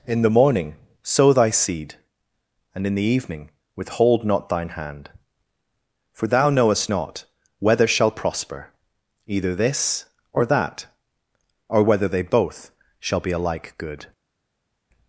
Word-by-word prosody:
'In 115 -1 -1
the 110 - +4
morning 115 - +3 0.3
sow 140 -1 +5
thy 120 -5 +4
seed, 85 -8 0 0.8
and 95 +2 -5
in 100 - -2
the 100 +3 0
evening 85 - -4 0.2
withhold 115 -1 +1
not 100 -1 -1
thine 85 -1 -3
hand: 75 -3 -12 1.0
for - - -5
thou 125 +5 +3
knowest 120 -7 +2
not - - -5 0.3
whether 115 +2 +3
shall 110 -1 +3
prosper, - - -6 0.6
either 95 -3 -3
this 120 +7 0 0.3
or - - +1
that, - - -1 0.8
or 110 -1 +3
whether 105 -2 +2
they 95 -1 -2
both 90 - -2 0.3
shall - - -2
be 90 - -4
alike 85 -2 -5
good.' 75 -3 -11
105 Hz, 130 wpm, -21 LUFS, 85-115 Hz, 1.0 s, sow